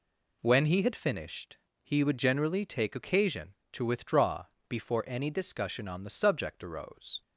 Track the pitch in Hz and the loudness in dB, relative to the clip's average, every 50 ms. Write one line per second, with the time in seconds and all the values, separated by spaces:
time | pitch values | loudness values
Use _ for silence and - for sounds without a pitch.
0 | _ _ _ _ _ _ _ _ - 117 120 135 151 151 165 196 185 240 - - | _ _ _ _ _ _ _ _ 4 6 6 6 6 6 4 4 4 2 -2 0
1 | - 143 113 90 78 78 - - - _ - _ _ _ _ _ _ _ 139 147 | -2 -2 -2 -2 -6 -8 -10 -12 -12 _ -20 _ _ _ _ _ _ _ 2 2
2 | 139 143 143 120 127 127 131 143 151 156 170 196 208 - - 127 110 104 - 123 | 4 2 2 2 2 2 2 2 0 0 -2 -4 -4 -4 -2 -2 -2 -2 -2 -8
3 | - - - 202 214 185 135 85 78 90 - _ _ _ - - 123 117 120 - | -4 0 2 2 2 2 -2 -6 -10 -12 -18 _ _ _ -6 -4 -2 -2 -2 -4
4 | - - - 147 120 92 78 85 87 _ _ _ _ _ 123 110 - - 123 113 | -2 2 4 4 4 4 2 -4 -10 _ _ _ _ _ -8 -8 -2 -2 -2 -2
5 | - - - 123 139 151 151 185 185 - - - 104 90 - - 107 95 92 92 | -2 -4 -6 -4 -4 -2 -4 -2 -4 -4 -4 -4 -4 -4 -4 -8 -8 -8 -8 -8
6 | 98 101 - - - 208 180 143 - 78 _ _ - 87 80 76 - - - _ | -8 -8 -4 2 2 2 2 2 -4 -6 _ _ -10 -8 -8 -8 -10 -10 -14 _
7 | - - - - _ _ _ | -14 -10 -10 -10 _ _ _